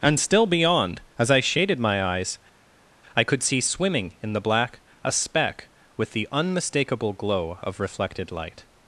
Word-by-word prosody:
And 145 0 +5
still 215 +9 +5
beyond, 170 - +3 0.2
as 120 +2 +2
I 135 -1 +7
shaded 190 +5 +2
my 100 -4 +1
eyes, 90 0 -2 0.8
I - - +6
could 135 -3 0
see 135 -1 +3
swimming 130 - 0
in 110 -1 -6
the 105 - -2
black 115 +3 0 0.2
a - - -1
speck - - 0 0.3
with 110 -1 -3
the 110 -2 -3
unmistakable 145 - -1
glow 95 -4 -3
of - - -7
reflected - - -5
light. - - -11
125 Hz, 160 wpm, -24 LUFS, 105-155 Hz, 0.8 s, I